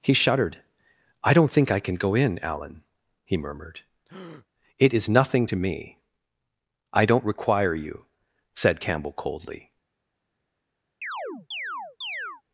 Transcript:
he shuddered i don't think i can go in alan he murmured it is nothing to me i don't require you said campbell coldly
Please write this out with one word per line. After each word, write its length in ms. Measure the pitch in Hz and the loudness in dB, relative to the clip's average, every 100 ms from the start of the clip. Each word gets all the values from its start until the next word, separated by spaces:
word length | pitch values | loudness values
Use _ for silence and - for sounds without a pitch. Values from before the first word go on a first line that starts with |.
he 120 | - | 2
shuddered 500 | 135 - 131 98 - _ _ _ _ _ _ | 2 2 0 -2 -6 _ _ _ _ _ _
i 100 | - | 6
don't 180 | 170 156 | 6 6
think 180 | - 135 | 4 2
i 100 | 104 | 0
can 140 | - | -2
go 220 | 90 98 | -2 0
in 240 | 110 135 85 | 2 0 -2
alan 440 | 82 73 73 80 _ _ _ _ | -6 -8 -10 -18 _ _ _ _
he 140 | _ 90 | _ -4
murmured 440 | 73 71 78 - _ _ _ 190 180 156 _ _ _ _ | -4 -12 -16 -20 _ _ _ -20 -20 -20 _ _ _ _
it 140 | 135 | 2
is 140 | 117 104 | 4 4
nothing 400 | 113 135 131 | 4 4 2
to 120 | 117 95 | 0 0
me 420 | 92 76 - _ _ _ _ _ _ _ _ _ _ | -2 -4 -10 _ _ _ _ _ _ _ _ _ _
i 140 | - | 2
don't 260 | 107 120 107 | 4 4 2
require 440 | 104 - 101 98 | -2 0 2 2
you 320 | 80 76 - _ _ _ _ _ | -2 -8 -14 _ _ _ _ _
said 260 | - 101 80 | 0 0 0
campbell 360 | - 78 73 | -4 -4 -6
coldly 580 | - - 73 - - _ _ _ _ _ _ _ _ _ _ _ _ _ _ 1077 1017 554 285 165 - 1017 960 719 508 - - 1077 1017 _ | -8 -8 -10 -12 -16 _ _ _ _ _ _ _ _ _ _ _ _ _ _ -12 -10 -10 -12 -12 -10 -8 -10 -12 -12 -10 -10 -10 -14 _